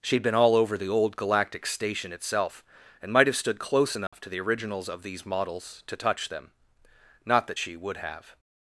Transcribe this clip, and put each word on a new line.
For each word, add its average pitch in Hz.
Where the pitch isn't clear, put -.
She'd 120
been 110
all 117
over 107
the 95
Old 107
Galactic 104
Station 104
itself, 90
and 101
might 135
have 127
stood 110
close 139
enough 101
to 98
the 92
originals 104
of 90
these 92
models 95
to 101
touch -
them. 76
Not 120
that 87
she 85
would 92
have. 80